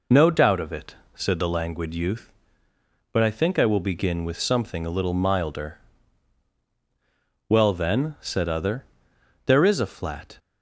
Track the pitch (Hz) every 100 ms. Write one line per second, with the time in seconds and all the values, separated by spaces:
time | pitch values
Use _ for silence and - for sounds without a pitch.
0 | _ 131 165 165 123 92 80 80 - -
1 | _ - - 87 87 85 82 82 82 85
2 | 87 113 - _ _ _ _ _ _ _
3 | _ 113 110 - 170 180 117 104 92 85
4 | 92 85 85 85 - 127 110 85 82 87
5 | 90 90 95 95 80 76 76 - _ _
6 | _ _ _ _ _ _ _ _ _ _
7 | _ _ _ _ _ 110 107 87 85 110
8 | 156 147 - 98 82 80 92 123 _ _
9 | _ _ _ _ - 135 185 180 101 -
10 | 85 73 - - _ _